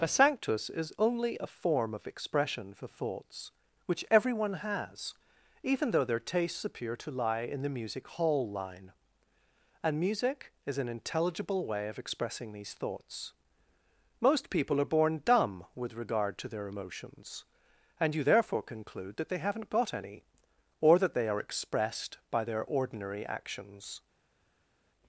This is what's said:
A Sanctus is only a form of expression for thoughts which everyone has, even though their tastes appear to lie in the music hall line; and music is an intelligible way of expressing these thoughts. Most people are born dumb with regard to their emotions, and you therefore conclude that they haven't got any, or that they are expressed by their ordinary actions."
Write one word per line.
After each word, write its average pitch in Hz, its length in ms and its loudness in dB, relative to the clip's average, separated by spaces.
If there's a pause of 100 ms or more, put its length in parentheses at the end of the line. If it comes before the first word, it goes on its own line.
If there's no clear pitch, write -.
A 160 40 0
Sanctus 180 640 4
is 160 260 -4
only 233 420 2
a - 60 -4
form 123 480 0
of 107 140 -8
expression 131 680 -2
for - 140 -10
thoughts - 640 -8 (340)
which - 240 -2
everyone 214 460 6
has, 156 580 -6 (480)
even 262 300 0
though 151 140 4
their 117 140 0
tastes - 460 -2
appear 120 300 -4
to - 160 -10
lie 117 300 0
in 131 200 -4
the 143 80 -2
music 120 380 -6
hall 147 420 2
line; 95 440 -8 (920)
and 151 160 0
music 214 540 0 (120)
is 135 140 -2
an 123 100 0
intelligible 165 760 -2
way 104 200 -2
of 107 120 -6
expressing 117 520 -6
these 104 220 -12
thoughts. - 600 -8 (840)
Most 269 300 4
people 143 320 2
are 139 100 0
born 156 320 4
dumb 110 420 4 (100)
with 123 180 -4
regard 107 460 -2
to - 80 -8
their 104 200 -6
emotions, 98 760 -10 (540)
and 151 160 0
you 156 80 0
therefore 147 400 4
conclude 107 540 -8
that 160 120 -4
they 185 80 -2
haven't 202 320 -4
got 226 240 0
any, 101 300 -8 (560)
or 156 180 10
that 180 160 2
they 117 160 2
are 104 100 2
expressed - 800 -4 (140)
by 113 120 2
their 110 200 -2
ordinary 107 600 -2
actions." - 800 -10 (1080)